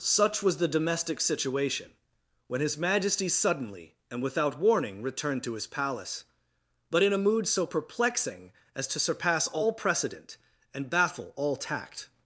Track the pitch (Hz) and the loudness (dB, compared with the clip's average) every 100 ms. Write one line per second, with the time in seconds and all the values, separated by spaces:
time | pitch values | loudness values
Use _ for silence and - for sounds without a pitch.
0 | - - 208 - 202 156 170 156 160 165 | 2 4 4 4 0 2 2 2 0 -2
1 | - 143 - 147 135 135 139 - - _ | -4 -2 0 0 0 0 0 -2 -8 _
2 | _ _ _ _ _ 127 147 151 175 202 | _ _ _ _ _ -2 0 0 0 2
3 | 196 - 185 - 202 156 113 95 82 _ | 2 0 0 2 2 0 -4 -10 -16 _
4 | _ 123 131 165 147 131 202 214 120 98 | _ -4 -2 0 0 4 4 4 0 -4
5 | 127 - 147 131 123 110 - - 139 120 | -6 -4 -2 -2 -4 -6 -6 -4 -4 -4
6 | 90 - - _ _ _ _ _ _ 165 | -8 -12 -12 _ _ _ _ _ _ 4
7 | 202 196 202 220 190 - 165 160 - - | 4 4 4 4 2 0 0 -2 -4 0
8 | 240 233 135 92 92 _ _ 135 135 - | 0 2 -4 -6 -18 _ _ -6 -4 -2
9 | - - 175 160 - - 220 220 196 170 | -2 0 0 2 0 0 0 0 0 0
10 | 127 - - - _ _ _ 139 131 175 | -2 -6 -16 -20 _ _ _ -10 -2 2
11 | 175 - 90 - 147 135 - 135 - - | 2 0 -10 -2 -2 -2 -4 -6 -6 -16
12 | - _ | -18 _